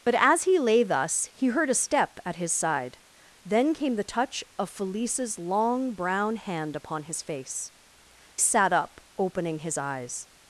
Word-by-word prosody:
But 240 0 +3
as 310 +7 +6
he 375 0 +5
lay 235 -6 +5
thus 165 - +1
he 265 - 0
heard 310 +5 +2
a 250 - +3
step 280 +4 +2
at 175 -1 -6
his 170 -1 0
side. 145 -8 -1 0.5
Then 235 - +3
came 290 -5 -2
the 205 - -2
touch 250 +6 -3 0.2
of 195 -2 -2
Felice's 220 +3 -3
long 230 +8 0
brown 200 +3 -1
hand 160 -8 -6
upon 155 +1 -7
his 160 0 -5
face. 140 -5 -7 0.7
Sat - - +5
up, - - 0 0.2
opening 175 -4 -3
his 165 -1 -4
eyes. 135 -3 -6
200 Hz, 165 wpm, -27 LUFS, 165-245 Hz, 0.7 s, as